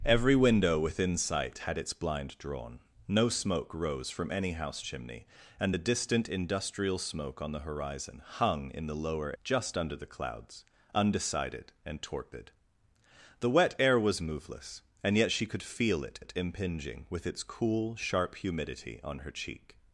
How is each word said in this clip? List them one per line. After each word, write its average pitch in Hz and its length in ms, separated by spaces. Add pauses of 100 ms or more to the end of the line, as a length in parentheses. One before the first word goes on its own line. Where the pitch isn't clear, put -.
Every 120 300
window 107 440
within 85 360
sight 71 440
had 80 180
its - 160
blind 73 460
drawn. 62 400 (280)
No 110 220
smoke 95 420
rose 76 380
from 85 220
any 95 220
house 76 280
chimney, 60 460 (320)
and 95 160
the 87 120
distant 117 440
industrial 95 680
smoke 73 440
on 76 100
the 73 160
horizon 71 560
hung 76 480
in 78 160
the 76 80
lower 78 460
just - 340
under 80 200
the 69 100
clouds, 58 580 (300)
undecided 87 760 (120)
and 78 180
torpid. 64 500 (880)
The 120 100
wet 160 300
air 131 180
was 104 220
moveless, 78 640 (200)
and 101 140
yet 107 160
she - 140
could - 180
feel 98 400
it - 160
it - 180
impinging 85 720
with 87 160
its - 160
cool, 113 540
sharp 90 400
humidity 73 680
on 71 140
her 73 120
cheek. - 460 (180)